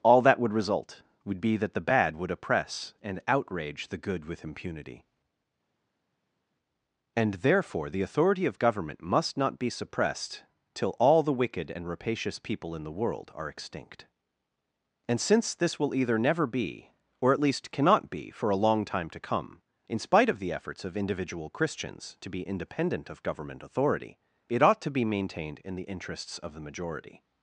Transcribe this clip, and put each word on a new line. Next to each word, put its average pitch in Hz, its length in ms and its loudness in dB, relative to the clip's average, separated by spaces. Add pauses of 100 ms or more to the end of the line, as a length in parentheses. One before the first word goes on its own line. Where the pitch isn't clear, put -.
All 120 200 10
that 131 160 8
would 113 140 2
result, 98 500 -2 (220)
would 98 140 -4
be 110 180 2
that 98 160 0
the 90 140 -2
bad 90 300 4
would 85 160 -4
oppress - 720 -2
and 95 240 -6
outrage 87 640 -2
the 98 80 -6
good 85 300 -6
with 82 180 -8
impunity. 76 600 -10 (2000)
And 107 200 2
therefore 98 560 0
the 95 100 -4
authority 180 460 0
of 110 120 -4
government 101 440 0
must 113 340 0
not 139 220 0
be 123 100 -2
suppressed - 760 -4 (280)
till 98 260 -2
all 151 240 6
the 143 120 0
wicked 113 400 -2
and 87 140 -8
rapacious 104 500 -4
people 85 380 -6
in 78 80 -8
the 78 140 -10
world 87 360 -4
are 76 160 -8
extinct. - 560 -16 (1040)
And 120 120 0
since - 340 4
this - 260 0
will 143 140 0
either 120 240 2
never 151 280 2
be, 95 460 -4 (280)
or 127 140 6
at 135 60 2
least 143 320 0
cannot 165 380 4
be - 200 -8
for - 200 -2
a 98 60 4
long 110 280 4
time 90 260 -4
to - 100 -14
come, - 420 -6 (260)
in 117 100 -4
spite 226 320 4
of 123 80 -4
the 92 140 -4
efforts - 320 -8
of 90 120 -6
individual 90 540 -4
Christians - 720 -6
to 98 100 -12
be 90 120 -6
independent 98 680 -4
of 78 120 -14
government 73 400 -6
authority, 80 560 -2 (300)
it 120 140 2
ought 208 200 6
to 160 80 -4
be 131 140 0
maintained 95 560 -2
in 95 160 -8
the 90 80 -8
interests - 540 -10
of 80 160 -10
the 78 80 -12
majority. 76 640 -10 (180)